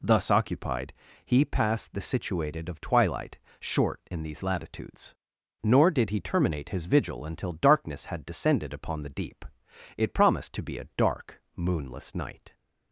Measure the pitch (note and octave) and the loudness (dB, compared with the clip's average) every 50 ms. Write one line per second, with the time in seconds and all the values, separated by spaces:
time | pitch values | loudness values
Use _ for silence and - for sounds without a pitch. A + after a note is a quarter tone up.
0 | - G#2 A2+ G2 - - G#2 G#2+ - - F2+ - - D2 B1+ B1+ C2 - - _ | 4 4 4 4 6 4 4 2 2 0 -6 -6 -4 -4 -4 -4 -4 -8 -12 _
1 | _ - - _ _ - B2 B2+ C#3+ - - - A#2 G#2+ A2 A2 - - - G2 | _ -20 -20 _ _ 2 2 2 4 4 2 2 2 2 0 -2 -4 -6 -6 -6
2 | - - - A#2+ - - G2+ E2+ D#2 D2+ D2 D#2+ E2 E2+ E2+ - - - B2+ A#2+ | -2 -2 -2 -2 -2 -2 -2 -2 -2 -2 -4 -6 -6 -6 -8 -8 -4 0 2 4
3 | A2 F2 C#2 G#1+ G#1 - - _ _ _ _ _ - - - D3+ A#2+ E2 - _ | 4 2 0 -4 -6 -10 -14 _ _ _ _ _ -8 -2 2 2 2 2 0 _
4 | _ _ - E2 D#2+ D#2 D2+ - F#2+ F#2+ F#2 F2 E2+ - - - - - - - | _ _ -6 -4 -4 -6 -6 -4 -4 -2 -2 -4 -6 -10 -12 -12 -12 -12 -12 -16
5 | - - - _ _ _ _ _ _ _ _ _ - G#2 A#2+ C3+ D#3 F3+ D#3 C#3 | -18 -18 -18 _ _ _ _ _ _ _ _ _ 2 6 6 8 6 6 4 2
6 | A2+ - G#2+ G2+ - - - F#3 D3 F#2 D2+ D2 D2+ - - F2+ D#2+ F2 B2+ D3 | 0 2 0 -4 -2 0 0 2 2 2 0 -2 -4 -4 -4 -4 0 4 2 4
7 | G2 E2+ C#2 A#1+ C#2 D#2+ E2 - - F2+ E2 E2 - C#3 D3+ - _ - C#2+ - | 4 2 -8 -6 -6 -8 -6 -4 -4 -6 -4 2 4 4 4 4 _ -8 -8 -8
8 | - - F2+ E2 C#2+ - E2+ - - D#3 D3+ A2 D#2 C#2 C#2+ D2 - - D#2+ D2+ | -6 -8 -8 -8 -8 -6 -6 0 2 2 2 2 0 -4 -8 -8 -6 -6 -4 -4
9 | D2 C#2+ C#2 G2 F2+ C2 - _ - - _ _ _ _ - - - - - - | -6 -6 -4 -4 -4 -4 -6 _ -14 -14 _ _ _ _ -20 -20 -20 -18 -4 -2
10 | A2 - _ - G3+ F#3+ G#2+ C#2+ - - - - E2 D#2 C#2 A#1+ C2+ - _ - | -2 -2 _ 4 4 4 4 0 -4 -6 -6 -6 -6 -6 -6 -8 -8 -8 _ 2
11 | A#2 F#2 C2 - - - - _ _ _ _ - E2+ F2+ F2+ D#2+ C#2 C2 B1 C2+ | 2 2 2 -2 -12 -20 -20 _ _ _ _ -4 0 0 0 0 -2 -6 -8 -10
12 | - - - F2 D2 G#1+ G1+ - _ - _ _ _ _ _ _ _ _ | -10 -8 -6 -6 -6 -6 -10 -16 _ -20 _ _ _ _ _ _ _ _